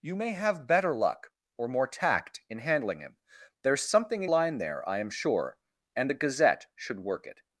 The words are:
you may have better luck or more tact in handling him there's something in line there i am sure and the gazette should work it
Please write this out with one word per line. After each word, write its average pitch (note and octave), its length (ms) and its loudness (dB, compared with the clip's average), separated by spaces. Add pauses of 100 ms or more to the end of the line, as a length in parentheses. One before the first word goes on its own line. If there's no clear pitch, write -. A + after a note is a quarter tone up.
you E3 140 -6
may A3+ 160 -4
have F#3 360 -2
better F3 280 4
luck G#2 360 0 (260)
or A#2+ 100 -4
more B2+ 200 2
tact - 640 0
in A2+ 100 -10
handling A#2 400 0
him D2 180 -16 (460)
there's C3+ 240 2
something A3 360 2
in F#3 80 -2
line E3 320 0
there D2+ 300 -6
i G2 120 -2
am G#2 120 -4
sure F#2 460 -2 (380)
and C3 140 0
the C#3 60 -2
gazette C3+ 640 2
should - 240 -8
work F#2+ 260 -6
it - 160 -18 (180)